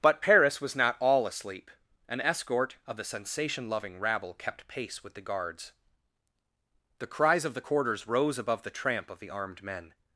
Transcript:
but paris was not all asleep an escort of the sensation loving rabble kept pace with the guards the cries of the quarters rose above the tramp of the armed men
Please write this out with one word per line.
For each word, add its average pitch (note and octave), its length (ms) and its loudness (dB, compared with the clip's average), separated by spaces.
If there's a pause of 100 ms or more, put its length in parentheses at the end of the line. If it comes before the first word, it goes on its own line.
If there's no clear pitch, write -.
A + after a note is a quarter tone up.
but D3+ 200 6
paris F3 420 6
was C#3 140 -6
not B2 240 4
all B2+ 280 4
asleep F#2+ 440 -10 (360)
an B2+ 140 -6
escort C3 560 0 (100)
of A2+ 100 -10
the G#2 60 -10
sensation B2 680 -6
loving G2+ 300 -6
rabble G2+ 340 -2
kept - 340 -10
pace - 360 -10
with G#2 100 -18
the G#2 80 -16
guards F2+ 520 -8 (1300)
the B2 80 -8
cries D#3 380 2
of C3+ 80 -4
the B2 80 -8
quarters B2 480 -2
rose B2+ 320 2
above A2+ 240 -2
the - 80 -8
tramp A#2 380 -4
of F#2+ 100 -14
the G2+ 100 -14
armed F#2+ 320 -8
men F#2 320 -10 (240)